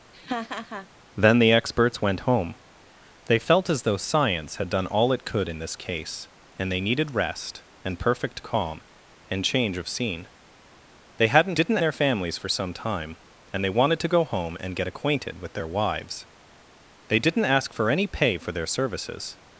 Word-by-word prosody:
Then 110 +4 +7
the 115 -1 +8
experts 115 +1 +3
went 100 -3 0
home. 115 -10 +1 0.7
They 115 - +5
felt 170 +10 +3
as 150 -8 +1
though 105 -3 +1
science 95 - 0
had 95 - -4
done 95 0 -1
all 115 +6 +3
it 125 - -3
could 100 -6 -2
in 80 -1 -8
this 80 - -5
case, - - -7 0.3
and 95 0 -2
they 90 0 0
needed 130 +7 0
rest, - - -3 0.2
and 90 -2 -5
perfect 120 0 -1
calm, 85 -9 -3 0.5
and 95 0 -3
change 115 -9 +1
of 85 -2 -6
scene. 95 -8 -4 0.9
They 115 - +5
hadn't 160 - +5
didn't 170 +7 +2
their 160 -3 +2
families 120 - 0
for - - -8
some 90 -3 -1
time, 85 -7 -6 0.4
and 95 0 -2
they 95 - +2
wanted 140 - +3
to 170 - -1
go 170 -2 +5
home 85 - -5
and 95 -1 -7
get 90 0 -2
acquainted 130 -4 -3
with 85 - -11
their 80 - -6
wives. 105 +5 -3 0.8
They 110 +1 +4
didn't 210 - +2
ask 135 0 +3
for 110 -1 0
any 200 - +2
pay - - +2
for - - -7
their - - -5
services. - - -3
110 Hz, 180 wpm, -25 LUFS, 95-135 Hz, 0.9 s, the